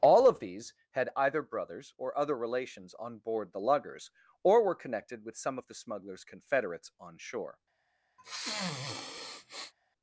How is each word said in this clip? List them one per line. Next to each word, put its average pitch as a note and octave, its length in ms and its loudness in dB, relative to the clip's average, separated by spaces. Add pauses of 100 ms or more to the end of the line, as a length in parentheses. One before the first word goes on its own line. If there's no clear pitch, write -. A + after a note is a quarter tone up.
All G3+ 260 10
of G3+ 120 6
these G2+ 340 -10 (180)
had C3 220 0
either C#3 280 2
brothers G2+ 560 -8
or B2+ 200 -6
other C#3+ 180 0
relations A#2 580 -6
on A#2 240 -12
board G#2+ 340 -4
the G2 80 -8
luggers, G#2 500 0 (320)
or G#3+ 220 8
were F3 120 2
connected A2 480 -8
with A2 120 -14
some C3 220 -6
of B2 100 -10
the A2+ 80 -18
smugglers' G2 500 -12
confederates G2 760 -4
on E2+ 180 -18
shore. - 420 -10 (2500)